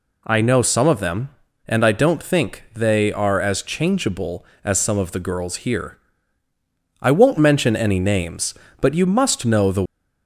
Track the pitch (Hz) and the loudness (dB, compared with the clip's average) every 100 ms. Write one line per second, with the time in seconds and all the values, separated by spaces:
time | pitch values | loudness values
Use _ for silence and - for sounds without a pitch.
0 | _ _ - 110 113 127 110 - 147 117 | _ _ -2 0 4 2 2 2 2 0
1 | 92 90 135 _ _ _ - 113 110 107 | -2 -4 -8 _ _ _ -4 0 2 2
2 | 151 165 - 180 110 - - 110 110 107 | 0 0 -2 -2 -2 -8 -16 -2 0 2
3 | 104 - 101 98 98 98 - - 165 196 | 0 0 0 0 0 -4 -6 -4 -2 -2
4 | - 90 90 87 _ _ 104 98 - 101 | -4 -6 -8 -8 _ _ -4 -2 0 -2
5 | 90 95 92 90 90 - 131 107 - - | -2 -6 -6 -6 -6 -6 -4 -6 -6 -18
6 | _ _ _ _ _ _ _ _ _ _ | _ _ _ _ _ _ _ _ _ _
7 | 120 156 262 233 151 143 127 107 110 95 | 0 4 4 6 4 4 2 0 0 0
8 | 95 98 82 85 - - - _ 139 160 | 0 0 -4 -8 -8 -10 -20 _ -2 2
9 | 185 208 269 - 117 107 98 95 92 _ | 0 2 0 0 0 2 2 0 -4 _
10 | _ _ | _ _